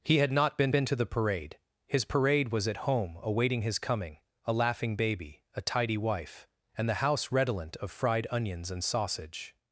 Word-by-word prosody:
He 155 - +6
had 145 -2 +4
not 145 +2 +3
been 135 -2 +4
been 140 -2 +4
to 140 - +1
the 120 -2 0
parade. 100 -10 -2 0.3
His 135 -4 +2
parade 140 0 +3
was 110 -1 +1
at 105 - -4
home 110 -12 0
awaiting 120 +2 +1
his 105 -5 0
coming, 95 -11 -3 0.3
a 115 - +1
laughing 120 -1 +1
baby, 100 -10 -2
a - - -4
tidy 115 -3 +1
wife, 105 -7 -4 0.3
and 110 +1 0
the 110 - 0
house 140 -1 +1
redolent 115 -11 0
of 100 - -7
fried 115 +8 0
onions 95 -7 -3
and 90 -1 -4
sausage. 80 -1 -2
115 Hz, 190 wpm, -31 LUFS, 100-130 Hz, 0.3 s, He